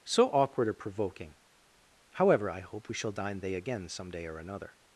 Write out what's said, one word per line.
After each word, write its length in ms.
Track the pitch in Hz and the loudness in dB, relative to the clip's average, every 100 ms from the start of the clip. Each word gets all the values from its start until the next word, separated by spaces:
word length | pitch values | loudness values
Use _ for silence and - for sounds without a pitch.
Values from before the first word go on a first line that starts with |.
So 260 | - - 247 | 2 4 6
awkward 400 | 139 135 - 110 | 6 4 2 0
or 40 | |
provoking! 640 | - 107 98 98 - 85 - _ _ _ _ _ _ _ | 0 -8 -4 -4 -4 -16 -18 _ _ _ _ _ _ _
However, 380 | - 190 139 101 | 4 6 6 2
I 120 | 87 | -4
hope 280 | 95 107 - | -8 -12 -8
we 80 | |
shall 160 | 113 113 | -6 -4
dine 300 | 101 98 98 | -4 -6 -4
they 140 | 95 | -4
again 340 | 92 92 117 87 | -4 -4 -6 -6
some 220 | - 92 | -10 -10
day 160 | 87 82 | -8 -8
or 120 | 80 | -10
another." 380 | 82 98 - _ _ | -10 -10 -12 _ _